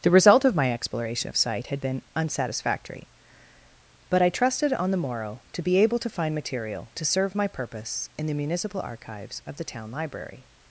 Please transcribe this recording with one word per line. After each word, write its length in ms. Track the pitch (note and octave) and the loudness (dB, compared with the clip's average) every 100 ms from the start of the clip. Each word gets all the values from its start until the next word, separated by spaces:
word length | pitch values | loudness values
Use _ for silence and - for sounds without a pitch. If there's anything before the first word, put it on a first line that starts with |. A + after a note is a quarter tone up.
The 80 | F3 | 8
result 340 | F3+ G3+ A#3+ | 8 10 8
of 100 | C4 | 6
my 180 | F3 C3 | 4 2
exploration 560 | A#2 - A#2 A#2 A#2 - | 0 -4 -4 -4 -4 -4
of 80 | - | -2
site 300 | A#2 G#2+ - | 0 -2 -4
had 120 | C#3 | -4
been 220 | C3+ C3 - | -2 -4 -6
unsatisfactory; 920 | D#3 D#3+ - B2 A#2 A#2+ - - - - - - - - - - - - _ - | -4 -4 -2 -4 -2 -2 -2 -6 -14 -16 -20 -20 -20 -20 -20 -20 -20 -20 _ 0
but 120 | F3+ | 4
I 80 | F3+ | 4
trusted 440 | F3 B3+ - D4 | 4 0 2 0
on 160 | C4 F#3 | 0 0
the 80 | F#3+ | 0
morrow 440 | C#3+ A#2 G#2+ A#2 - | -2 -4 -6 -8 -10
to 80 | - | -6
be 160 | F3 F#3 | 2 4
able 220 | G#3+ A#3 | 4 2
to 100 | A#3 | -2
find 240 | - D#3+ | -2 -2
material 560 | D3+ - B2+ A2 F#2+ - | -2 -4 -6 -4 -6 -8
to 100 | - | -6
serve 300 | C#3+ F#3 G3 | -2 0 0
my 120 | G3 G3+ | 0 -4
purpose 640 | - A#2+ A2 A2+ - - - | -4 -8 -8 -8 -8 -8 -6
in 80 | |
the 80 | D3+ | -2
municipal 480 | D3 D3 F3 G3+ G3+ | -2 -2 -2 -4 -6
archives 600 | - A#2 - G#2 G2 - | -8 -10 -10 -12 -10 -12
of 120 | - C#3+ | -12 -10
the 60 | |
town 280 | E3 A#2 A2 | -8 -8 -10
library. 560 | C3 D#3+ G2 D#2+ B2+ - _ - | -8 -8 -8 -10 -14 -20 _ -20